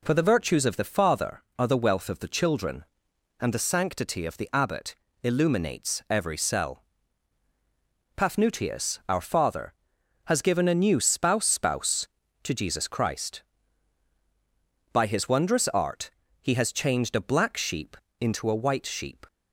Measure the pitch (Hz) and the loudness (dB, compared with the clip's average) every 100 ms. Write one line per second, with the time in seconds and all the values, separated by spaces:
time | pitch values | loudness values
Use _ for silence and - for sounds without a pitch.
0 | - 156 170 240 - 156 123 - - - | 2 2 4 4 4 2 2 -2 -2 2
1 | 196 131 - - _ - 123 131 113 95 | 4 2 -2 -8 _ -2 2 4 4 2
2 | - 90 90 - 170 147 82 65 - _ | -2 -8 -6 0 0 0 -2 -6 -14 _
3 | _ _ _ _ 123 110 - 175 185 - | _ _ _ _ -2 0 0 0 -2 -4
4 | 127 - 82 - 107 135 123 80 - - | -6 -4 -6 -6 -4 -2 -2 -4 -10 -16
5 | _ _ 120 123 160 110 78 64 - - | _ _ 0 2 4 2 -2 -6 -6 -6
6 | _ 107 85 76 - 104 73 65 _ _ | _ -2 0 -4 -2 0 -2 -6 _ _
7 | _ _ _ _ _ _ _ _ _ _ | _ _ _ _ _ _ _ _ _ _
8 | _ - 190 - 226 - 82 55 - - | _ -2 0 2 0 0 -6 -4 -6 -6
9 | - 92 - 165 139 76 - _ _ _ | -2 -4 0 2 2 -2 -12 _ _ _
10 | _ _ - 160 190 175 180 175 202 147 | _ _ -2 0 2 2 2 4 4 4
11 | - - 175 214 - - 87 69 - - | 2 2 0 2 0 0 0 -2 -2 -4
12 | - _ _ _ - 127 92 76 - - | -6 _ _ _ -6 -2 -2 -4 -6 -2
13 | 104 67 - - _ _ _ _ _ _ | -2 -2 -10 -12 _ _ _ _ _ _
14 | _ _ _ _ _ _ _ _ _ 120 | _ _ _ _ _ _ _ _ _ 0
15 | 110 107 - 131 180 247 - 98 73 - | 0 -2 0 0 2 0 2 0 -2 -6
16 | - _ _ _ - 123 117 - 143 123 | -16 _ _ _ -2 0 0 -2 0 0
17 | 117 113 - 143 214 - - 80 - - | 0 -2 0 0 0 -4 -6 -6 -10 -18
18 | _ _ 117 107 110 110 131 139 - - | _ _ -2 0 -2 0 0 -2 -6 -10
19 | 69 - - _ _ | -10 -14 -20 _ _